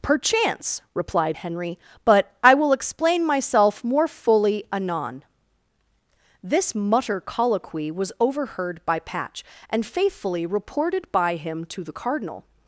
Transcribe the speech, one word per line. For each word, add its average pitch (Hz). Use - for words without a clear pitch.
"Perchance," -
replied 160
Henry; 170
"but 202
I 262
will 294
explain 330
myself 254
more 277
fully 208
anon." 165
This 277
mutter 208
colloquy 175
was 185
overheard 226
by 165
Patch, -
and 226
faithfully 190
reported 311
by 175
him 160
to 180
the 160
cardinal. 226